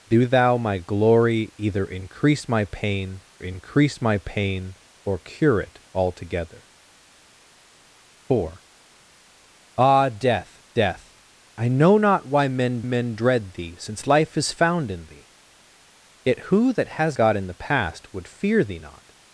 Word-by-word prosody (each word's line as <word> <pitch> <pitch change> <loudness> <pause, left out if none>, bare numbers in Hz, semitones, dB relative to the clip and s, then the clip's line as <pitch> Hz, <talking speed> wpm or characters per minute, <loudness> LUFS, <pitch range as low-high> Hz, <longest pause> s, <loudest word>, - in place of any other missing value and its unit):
Do 115 +2 +5
Thou, 125 -1 +4
my 105 -5 -3
Glory, 110 +3 +2
either 105 -2 -2
increase 95 +11 -1
my 110 -4 0
pain 95 -1 -6
increase 95 +11 -1
my 110 -4 +1
pain, 95 0 -5 0.3
or 95 -2 -4
cure - - +1
it - - -15
altogether. 90 -2 -5 1.6
Four. - - -2 1.1
Ah, 135 +2 +6
death, 110 -5 -2
death, - - -2 0.4
I 115 +2 -1
know 155 +11 +6
not 200 -8 +3
why 145 +1 +2
men 125 -2 -2
men 120 -1 -3
dread 115 -3 0
thee, 85 -1 -12
since 105 +7 -10
life 155 +2 +3
is 150 - +1
found 170 - 0
in 85 -3 -12
thee! 75 -2 -24 0.9
Yet - - +1
who 235 +7 +2
that - - -2
has 155 -3 -2
God 110 -3 +4
in 95 -2 -5
the 90 - -11
past - - -3
would - - -12
fear 205 0 +1
thee 95 - -8
not 75 -2 -21
115 Hz, 140 wpm, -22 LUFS, 95-135 Hz, 1.6 s, Ah